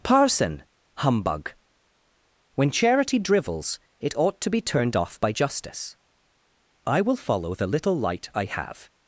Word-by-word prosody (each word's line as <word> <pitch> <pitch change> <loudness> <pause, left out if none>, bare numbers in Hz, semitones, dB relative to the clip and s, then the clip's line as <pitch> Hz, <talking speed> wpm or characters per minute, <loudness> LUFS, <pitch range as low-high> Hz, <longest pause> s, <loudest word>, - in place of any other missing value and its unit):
"Parson, 250 - +4 0.3
humbug! 100 - 0 1.0
When 140 +1 +3
charity 255 - +4
drivels 190 - 0 0.2
it 145 - -4
ought 175 +7 +1
to - - 0
be 230 +1 +1
turned 120 - +1
off 85 - -1
by 110 - +1
justice! 140 +6 -3 0.9
I 165 +7 +3
will 255 +6 +2
follow 90 - -2
the 95 - -2
little 170 +5 +1
light 90 - -3
I - - -1
have. - - -8
145 Hz, 140 wpm, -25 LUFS, -, 1.0 s, Parson